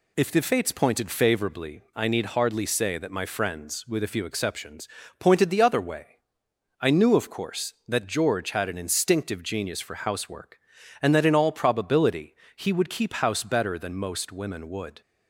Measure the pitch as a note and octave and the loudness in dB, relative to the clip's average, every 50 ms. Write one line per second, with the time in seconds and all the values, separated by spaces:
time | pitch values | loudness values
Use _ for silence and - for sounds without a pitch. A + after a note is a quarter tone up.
0 | _ _ _ - C#3 - - A#3 - - B3+ B3+ - - - - D3+ B2+ A2 A#2 | _ _ _ 0 0 2 2 0 2 4 2 2 2 2 0 2 2 2 4 2
1 | A2+ F2+ - - B2+ A2+ A#2 G#2 G#2 F#2 D#2 F2 E2 D#2 D2+ F2 _ _ _ A2+ | -2 -6 2 4 6 6 6 4 2 -4 -4 -6 -10 -10 -12 -14 _ _ _ -2
2 | A2 A2+ A2+ A#2 A2 G2+ - B2 A#2+ A#2+ G#2+ A2 G#2 - - - A#2 G2+ F2 E2 | 0 2 2 0 0 0 0 2 2 2 2 -2 -2 -2 -2 0 0 0 -2 -4
3 | F#2 F#2 F#2+ F#2+ F#2 - - - A2 G2 E2 D#2 D2+ D2+ - - - A#2+ A2+ G#2+ | -6 -6 -6 -6 -6 -6 -2 -2 -2 -2 -2 -6 -10 -10 -12 -12 -8 -6 -4 -4
4 | G#2 G2+ - A2+ F#2 E2 - - - G#2 - - - D2+ D2+ D#2 - - - - | -4 -2 -4 -6 -6 -4 -6 -4 -4 -4 -4 -6 -14 -14 -16 -18 -18 -18 -18 -20
5 | - - _ _ - F3+ F#3 F3 G3 E3+ F3+ G#3 A3+ A#3+ A3+ A#2 F#2 E2+ D#2+ D2+ | -20 -20 _ _ 4 4 6 6 4 0 2 2 4 4 2 0 -4 -4 -10 -12
6 | - _ _ _ _ _ _ _ _ _ _ _ _ _ _ _ - C3 C#3+ E3+ | -12 _ _ _ _ _ _ _ _ _ _ _ _ _ _ _ 2 2 4 6
7 | G#3+ B3 A3+ D3 - - - - F#2 - - - - - _ _ _ - A#2 A#2+ | 6 6 6 4 2 -2 -10 -10 -10 -8 -8 -8 -8 -10 _ _ _ -4 -4 -4
8 | G#2+ F#2+ F#2+ D3 E3 D3+ A2 F#2 - - - G#2+ G2 F#2+ F2 F2+ F2 F2+ - - | -4 -2 -2 0 2 2 2 0 -4 -4 -2 -2 -2 -2 -4 -8 -4 -2 -2 -2
9 | - - F3+ D#3+ - - G#2+ F2+ E2+ - A2 G#2+ G2+ F#2 D#2+ - - - E2 - | 2 2 2 2 2 -4 -8 -8 -6 -6 -4 -4 -4 -4 -6 -8 -10 -10 -12 -6
10 | - A2 G2+ F#2+ - - E2+ C#2+ - _ - _ _ _ _ - - - - - | -4 -4 -4 -4 -6 -10 -12 -16 -16 _ -20 _ _ _ _ -20 -20 -20 -8 0
11 | - C#3+ D3+ D3+ D3+ D#3+ D3+ D3+ D#3 D#3+ D#3 - - B2+ A#2 A2 G2+ F2+ C3 D#3 | 2 4 4 6 6 6 4 6 4 2 0 2 2 2 2 2 0 2 2 4
12 | E3 A#2+ F2 D#2+ D2+ - _ _ - - _ - - G3 F#3+ E3+ F3+ - - - | 4 4 0 -2 -12 -14 _ _ -20 -20 _ -4 -2 0 2 0 0 -2 -2 -4
13 | A3+ G3+ - - - A#2 G#2 - - G#2 B2+ A#2 A2 G2+ F2 E2+ - F2+ F2+ F#2+ | -4 -4 -2 -2 0 0 0 -2 -2 -2 0 0 0 -2 -4 -6 -6 -8 -6 -4
14 | G2+ F#2+ F2+ - - - F#2 F#2 G2+ G2+ F2+ E2 D#2+ D#2+ F2+ G2 F2+ D#2 - - | -4 -4 -6 -6 -8 -10 -10 -8 -8 -8 -8 -8 -10 -10 -8 -8 -10 -10 -14 -18
15 | _ _ _ _ _ | _ _ _ _ _